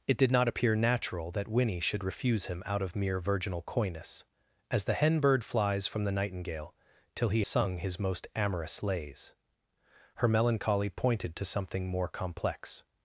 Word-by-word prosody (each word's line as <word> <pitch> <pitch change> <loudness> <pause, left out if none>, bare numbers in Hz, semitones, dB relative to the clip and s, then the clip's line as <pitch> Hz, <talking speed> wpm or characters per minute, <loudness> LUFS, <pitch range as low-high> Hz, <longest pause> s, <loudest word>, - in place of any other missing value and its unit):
It 135 - +3
did 130 -2 +5
not 125 -1 +5
appear 115 -1 +2
natural 110 -7 0
that 100 +1 -3
Winnie 110 -5 +1
should 100 +4 0
refuse 110 +2 +1
him 90 0 -6
out 100 -1 -1
of 95 -1 -4
mere 95 -2 -1
virginal 95 -2 -1
coyness, 90 -5 -3 0.5
as - - +3
the - - +1
hen 155 +1 +3
bird 135 -4 +4
flies 100 -4 +1
from 105 -1 -3
the 100 - 0
nightingale 90 -6 -4 0.4
till 120 -3 +1
he 110 +2 +2
sung 100 -5 +4
his 90 +1 -2
most 95 -2 0
amorous 90 -6 0
lays. 85 -9 -4 0.8
Her 120 - +3
melancholy 110 -3 +2
pointed 100 -4 -1
to - - -1
something 95 -1 0
more 90 -1 -2
complex. 90 -2 -4
100 Hz, 170 wpm, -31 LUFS, 90-115 Hz, 0.8 s, did